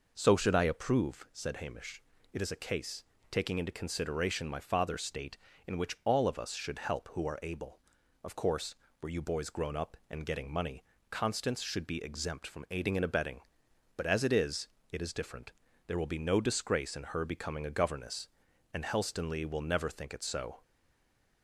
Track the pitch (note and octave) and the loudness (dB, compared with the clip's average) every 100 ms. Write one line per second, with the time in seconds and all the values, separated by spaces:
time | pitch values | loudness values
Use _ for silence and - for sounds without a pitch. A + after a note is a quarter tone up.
0 | _ - - G2+ G#2+ F2+ E2+ - - B2+ | _ 4 6 8 8 6 6 2 4 4
1 | D2+ - - - - - D2 A#1+ - - | 4 -2 -14 -6 -4 -4 -8 -8 -12 -14
2 | _ _ _ - F#2+ - - E2+ - - | _ _ _ -4 -2 -4 -2 -2 -2 -12
3 | _ _ _ G2 G2 F#2 F2 - E2+ - | _ _ _ 0 2 0 0 -4 -4 -2
4 | D#2 D2+ F#2 - D#2+ C#2+ - F2+ F2+ C#2 | -2 2 0 0 -4 -6 2 2 2 0
5 | - - C#2 - - - - F2+ F2 - | -6 -6 -8 -12 -20 -18 -6 -2 -2 -2
6 | - C3+ G#2+ C#2+ A#1+ - - D2 - C#2+ | 2 4 4 0 -6 -6 -6 -6 -2 -2
7 | - - D2+ D2+ E2 D#2+ - - _ _ | -2 -2 -2 -2 -6 -6 -10 -14 _ _
8 | _ _ - - F#2+ D#2 - - _ _ | _ _ -12 0 2 2 -2 -12 _ _
9 | D#2+ E2+ D#2 D#2+ D2+ - D2+ D2+ D#2+ - | -4 -4 0 -2 -2 -2 -2 0 -4 -6
10 | _ D#2 D#2 D2+ C2+ D#2+ E2+ - _ _ | _ -6 -2 -4 -2 -2 -2 -6 _ _
11 | _ - A2 - C3 B2+ - G2 D#2+ E2 | _ 0 0 2 -2 -2 -2 -4 -2 -4
12 | D2+ D2 E2 D#2 - - - F2+ F2 F#2+ | -4 -4 -4 -4 -10 -12 -4 0 2 2
13 | F2+ E2 D2 B1+ - _ _ _ _ - | 2 2 0 -6 -16 _ _ _ _ -6
14 | E2 G2+ C3 A#2+ D2 D2+ - _ _ D#2+ | 2 2 6 4 4 -2 -8 _ _ -4
15 | E2+ - - B1 B1 _ _ _ - F2 | -4 -4 -6 -10 -16 _ _ _ -4 -2
16 | D#2 D#2+ D#2+ G2+ A2+ - - F2+ C2+ C#2+ | 0 0 4 4 4 0 2 0 0 -8
17 | C#2 E2 D#2+ E2+ - D2+ D2 D2+ E2+ C#2+ | -4 -2 -2 -2 -4 -4 -2 2 2 2
18 | A#1+ - - _ _ _ _ F#2 - G#2+ | -8 -10 -10 _ _ _ _ -6 0 0
19 | G#2 - E2 D#2+ D#2 D#2 D2+ F2 D#2 - | 0 -2 -2 -2 0 -2 2 2 2 -6
20 | D2 D2 - D2 B1 - _ _ _ _ | -10 -8 -4 -4 -6 -10 _ _ _ _
21 | _ _ _ _ | _ _ _ _